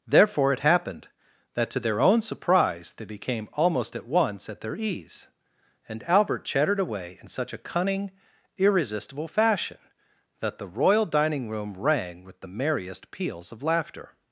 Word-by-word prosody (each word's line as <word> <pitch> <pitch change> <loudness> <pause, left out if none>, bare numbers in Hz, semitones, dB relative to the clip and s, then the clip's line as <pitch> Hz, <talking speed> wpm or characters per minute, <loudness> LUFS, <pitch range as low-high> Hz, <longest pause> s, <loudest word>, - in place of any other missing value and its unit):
Therefore 145 -10 +6
it 135 - -1
happened 145 - +2 0.5
that 120 -1 0
to 135 - -1
their 115 -3 -1
own 225 +4 +6
surprise 180 - +1
they 110 - -11
became 110 +1 -5
almost 150 -7 +1
at - - -8
once 130 - 0
at 105 - -10
their 110 - -5
ease, 215 -4 -6 0.6
and 110 0 -9
Albert 195 +5 +3
chattered 150 +9 +2
away 95 - -4
in - - -18
such - - -5
a - - -8
cunning, 195 +2 -2 0.5
irresistible 155 - +1
fashion 215 +3 +1 0.6
that - - -4
the 100 - -9
royal 195 - +3
dining 150 -6 0
room 105 -2 -6
rang 95 - -1
with 95 0 -19
the 95 - -12
merriest 105 -2 -3
peals 85 +6 -6
of 115 +4 -14
laughter. 165 0 -2
135 Hz, 160 wpm, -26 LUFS, -, 0.6 s, Therefore